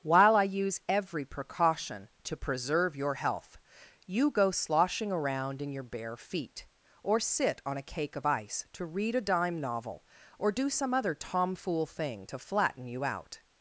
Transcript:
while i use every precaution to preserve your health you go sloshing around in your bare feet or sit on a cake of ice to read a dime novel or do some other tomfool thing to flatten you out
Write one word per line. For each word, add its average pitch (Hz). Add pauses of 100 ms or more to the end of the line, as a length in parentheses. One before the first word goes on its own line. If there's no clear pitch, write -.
while 190
i 202
use 196
every 185
precaution 139 (140)
to -
preserve 147
your 139
health 123 (500)
you 240
go 196
sloshing 180
around 139
in 143
your 135
bare 113
feet - (340)
or 214
sit 220
on 139
a 139
cake 147
of 143
ice 120
to 180
read 202
a 247
dime 175
novel 120 (320)
or 208
do 269
some 262
other 226
tomfool 180
thing 120
to 143
flatten 165
you 123
out 113 (200)